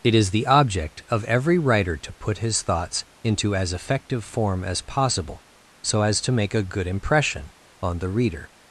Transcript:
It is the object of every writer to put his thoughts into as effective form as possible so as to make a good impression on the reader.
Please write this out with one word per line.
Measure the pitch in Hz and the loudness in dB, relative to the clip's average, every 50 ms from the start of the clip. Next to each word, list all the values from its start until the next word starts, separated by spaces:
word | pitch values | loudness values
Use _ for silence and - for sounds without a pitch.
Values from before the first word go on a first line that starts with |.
| - | 4
It | 120 110 | 6 6
is | 113 107 95 | 6 4 4
the | 92 104 - | 2 0 2
object | 123 131 147 143 120 92 92 78 76 - - - - | 6 6 6 6 4 0 -2 -4 -6 -10 -16 -6 -4
of | - 107 104 | -4 -2 0
every | 110 113 123 135 165 175 180 | 0 0 0 2 2 2 2
writer | 151 135 113 104 98 90 82 | 4 4 4 4 4 0 -2
to | 76 - - - | -4 -8 -14 -14
put | - - - 104 - | -8 -4 -4 -4 -2
his | 113 113 107 - - | -2 -2 -2 -2 0
thoughts | - 92 82 82 - - - - _ - - - | 0 -2 -2 -2 -4 -6 -8 -8 _ -20 -6 -2
into | 113 104 - - 104 101 | -2 0 0 0 0 0
as | 95 95 85 | 0 -2 -2
effective | 87 87 - - 135 135 - - 135 117 107 | -4 -6 -2 -2 -4 -4 -2 -4 -6 -6 -6
form | - - 120 110 101 95 90 92 | -6 -2 -2 0 0 0 -2 -2
as | 92 92 - | -4 -4 -6
possible | - - - 139 135 127 - - 80 71 - - - - - - - - - - - | -6 -4 -2 0 0 2 0 -2 -4 -6 -10 -14 -18 -20 -20 -20 -20 -20 -20 -8 -4
so | - - 107 | -2 0 2
as | 104 107 107 - | 2 2 2 0
to | - - | 0 0
make | 127 117 104 95 - | 0 0 0 0 0
a | 113 101 | -2 -2
good | 92 - 104 90 | -2 -4 -4 -2
impression | 90 92 98 - - 151 151 139 - - - 73 - - - - - - - | -2 -4 -4 0 2 2 4 2 0 -4 -8 -12 -14 -18 -20 -20 -20 -12 -6
on | - 90 87 85 | -4 -4 -4 -2
the | 92 90 | -4 -2
reader. | 95 117 123 107 80 62 - - - - - - | 0 0 0 0 -2 -4 -12 -16 -20 -20 -20 -20